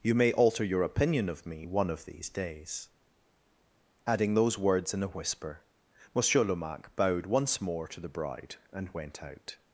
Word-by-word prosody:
"You 115 - +3
may 120 0 +6
alter 115 -2 +5
your 95 -3 +1
opinion 145 - +2
of 80 - -9
me 80 0 -10
one 95 +1 0
of 80 0 -6
these - - -9
days." 80 -5 -7 1.2
Adding 110 -2 +2
those 110 +1 +4
words 95 -2 +2
in 100 -1 -1
a - - -1
whisper, 95 - -5 0.5
Monsieur - - +6
Lomaque 80 -6 -5
bowed 90 -2 +1
once 135 +4 +2
more 85 -4 -4
to - - -12
the - - -9
bride - - -7 0.2
and 95 -1 -9
went 75 -3 -9
out. - - -13
95 Hz, 175 wpm, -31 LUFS, 85-110 Hz, 1.2 s, may